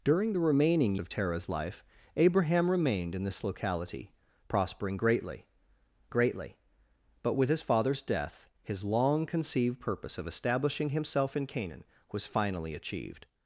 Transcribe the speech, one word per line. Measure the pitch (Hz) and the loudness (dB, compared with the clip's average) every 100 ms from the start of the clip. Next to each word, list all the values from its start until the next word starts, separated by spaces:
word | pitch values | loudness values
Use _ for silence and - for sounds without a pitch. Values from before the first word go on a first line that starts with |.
During | - 170 220 | 4 2 2
the | 190 | 2
remaining | 165 143 156 170 113 98 | 4 4 4 4 4 2
of | 85 | -2
Terah's | - 95 85 - | -2 -2 -2 -2
life, | 80 80 - _ - - - | -4 -4 -8 _ -20 -10 2
Abraham | 175 180 156 175 175 | 4 4 2 2 2
remained | 185 151 98 85 90 | 2 2 0 -2 -2
in | |
this | 98 - | -4 -2
locality, | 104 - 104 87 87 65 - _ _ _ _ | -6 -2 -2 -2 -4 -8 -12 _ _ _ _
prospering | 104 90 - 101 95 | 0 0 -4 -6 0
greatly | 113 117 87 69 _ _ _ _ _ _ _ | 2 2 -2 -12 _ _ _ _ _ _ _
greatly; | 120 120 92 73 - _ _ _ _ _ _ | 0 2 0 -12 -14 _ _ _ _ _ _
but | 120 | -2
with | 117 131 | 2 2
his | 156 | 0
father's | - 117 113 139 | 2 2 2 -2
death | - 95 73 - - _ | -2 -2 -2 -10 -20 _
his | - 98 | -8 -6
long | 101 113 131 151 160 | 0 2 2 2 0
conceived | 170 151 135 120 123 | -2 0 0 0 -2
purpose | - 95 - - | -4 -4 -6 -8
of | 82 | -8
establishing | - 123 127 139 - 151 | -4 -2 0 0 -2 -2
himself | 151 156 143 135 147 | -2 -2 -2 -2 -2
in | 135 | -4
Canaan | 131 92 71 - _ _ | -4 -6 -8 -18 _ _
was | 104 | -8
finally | - 113 104 90 80 | -2 0 0 -2 -6
achieved. | 73 - 95 50 - - _ | -8 -8 -8 -8 -12 -20 _